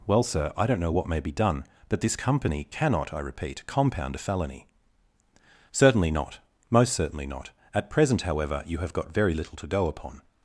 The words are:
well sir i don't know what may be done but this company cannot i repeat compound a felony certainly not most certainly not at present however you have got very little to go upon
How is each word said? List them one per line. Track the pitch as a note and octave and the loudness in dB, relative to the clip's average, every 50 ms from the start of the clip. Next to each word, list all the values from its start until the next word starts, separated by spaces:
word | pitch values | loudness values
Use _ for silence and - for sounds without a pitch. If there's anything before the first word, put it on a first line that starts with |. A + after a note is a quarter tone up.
| - | 2
well | - G2 - D3+ | 4 2 2 2
sir | - - D#2 D2 D2+ - | 2 0 -2 -2 -2 0
i | - G2+ | 0 0
don't | A#2 B2+ F2+ | 2 2 0
know | F2 E2+ | 0 2
what | D#2+ F2+ D#2 | 2 0 0
may | - E2 D#2 | 0 -2 -2
be | C#2 D2+ | -2 -4
done | C#2+ - A2 G#2 D#2 C#2 - - _ _ - _ | -2 0 0 2 0 -2 -6 -10 _ _ -4 _
but | G#2+ - | -2 0
this | - A2 - | 0 -2 -2
company | - - B2+ C#3 C#3 - G2+ D2+ D2 C#2+ _ | 0 0 0 0 2 0 0 -2 -2 -6 _
cannot | - - D#3 D#3 A2+ D#2+ C#2 - D#2+ | -4 -2 0 2 2 0 -2 -4 -6
i | D2+ | -6
repeat | C#2 C2+ C2+ - - C#2 C2+ - - | -6 -6 -8 -8 -8 -8 -8 -10 -12
compound | - - C#3 C#3 C3+ - F2+ C#2 C2+ C2+ | -4 -2 0 0 2 0 -2 -4 -4 -6
a | |
felony | C#2 - - G2 F#2 D#2+ C#2 C2 C2+ - _ _ _ _ _ _ _ _ _ _ _ _ _ _ _ _ _ - _ _ _ | -6 -4 -2 -2 -2 -2 -4 -6 -12 -18 _ _ _ _ _ _ _ _ _ _ _ _ _ _ _ _ _ -20 _ _ _
certainly | - - C3+ C3+ B2 G#2+ F2 D#2+ | 2 6 6 6 8 6 2 2
not | D#2 D#2 C2+ - - - _ _ _ _ _ _ | 2 0 -2 -4 -10 -20 _ _ _ _ _ _
most | A#2 A#2 B2 B2 - | 4 4 4 4 2
certainly | - E2+ D2 - D2 C#2 | -2 -2 -4 -4 -8 -8
not | C#2 C2+ C2 - - _ _ _ _ - | -8 -8 -10 -12 -16 _ _ _ _ -2
at | G#2 G2+ - | -2 -2 0
present | - D3+ D#3 C3 B2 F2+ | 2 2 4 4 4 0
however | - F2+ D2+ D2+ D#2 C#2+ D2 C#2+ - | 2 0 0 0 0 -2 -4 -6 -4
you | D#2 E2 | -6 -6
have | D#2 F#2 - - | -4 -4 -4 -4
got | - - - D#2+ | -6 -6 -2 0
very | G#2 G#2 F#2+ D#2+ | 2 2 2 2
little | D#2 D#2 - - | -2 -4 -8 -10
to | - - | -14 -8
go | D2 - - E2+ | -2 -2 0 0
upon | D#2 D2 - - C2 B1+ - _ _ _ _ | 0 -2 -6 -12 -14 -14 -16 _ _ _ _